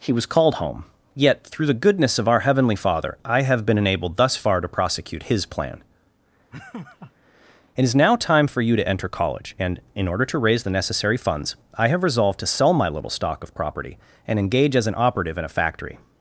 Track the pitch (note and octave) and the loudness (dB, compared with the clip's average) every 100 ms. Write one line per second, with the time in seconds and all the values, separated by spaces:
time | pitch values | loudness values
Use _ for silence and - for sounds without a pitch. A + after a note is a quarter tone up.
0 | - A#2+ - E3 D#3+ - D#2 A#1 - _ | 0 -2 2 4 4 2 -6 -8 -16 _
1 | _ - C#3 - - - D3+ A#2+ F#3+ G3 | _ 2 2 2 -6 -4 -2 2 2 2
2 | C3 - A2 A#2 C#3 C3+ B2+ G2+ G2 D#2+ | 0 2 2 2 2 2 2 2 0 0
3 | - - - B2 C3+ B2 G#2+ G#2+ G2+ F#2 | -4 -8 -2 0 2 0 2 2 2 0
4 | F2+ E2+ C3 - G#2+ F#2 F2 - F2+ - | -2 0 0 2 0 0 0 -2 -2 -4
5 | - - - A2+ - - C#2 - _ _ | -8 -14 -2 -2 -2 -8 -8 -10 _ _
6 | _ _ _ _ _ - F#5+ - - - | _ _ _ _ _ -20 -16 -16 -16 -20
7 | D#3 _ _ _ _ _ _ - C3 C3 | -20 _ _ _ _ _ _ -2 0 4
8 | E3+ A#3 - D#3 D3 - A#2 A2+ F#2 F#2+ | 4 2 2 2 2 0 0 2 0 -2
9 | F#2 - E2 B1 - - F#2 F2 _ G2+ | -4 -2 -2 -4 -12 -6 -4 -4 _ -4
10 | F#2 F#2 B2+ D#3 A2 A#2 G2 F#2+ - - | -2 -2 -2 0 2 2 0 -2 -2 -2
11 | G#2 A#2+ - D2+ C#2+ - _ - A#2 F3 | -2 0 -2 -4 -6 -12 _ -2 0 2
12 | F3+ A#2 G2+ F#2+ - - C#3 E3+ F2+ D2+ | 0 2 0 0 -6 2 2 4 0 -2
13 | A#1+ - E2+ D2 - - D2+ D2 B1+ - | -8 -6 -6 -6 -10 -6 -6 -6 -12 -16
14 | _ _ - G#2+ G2 B2+ D3 C3 G#2+ G2+ | _ _ -4 -2 2 2 4 2 0 0
15 | B2 G#2 E2 D#2+ D#2 - E2 - C#2+ - | 0 0 -4 -6 -6 -2 -2 -4 -14 -16
16 | _ _ | _ _